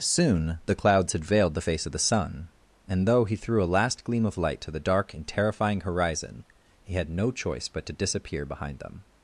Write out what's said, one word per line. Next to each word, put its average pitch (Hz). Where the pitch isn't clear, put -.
Soon 82
the 101
clouds 95
had 80
veiled 95
the 82
face 80
of 80
the -
sun, 87
and 95
though 120
he 107
threw 113
a 90
last 113
gleam 117
of 95
light 78
to 78
the 78
dark 95
and 78
terrifying 104
horizon, 87
he 92
had 85
no 98
choice 73
but -
to 78
disappear 78
behind 71
them. -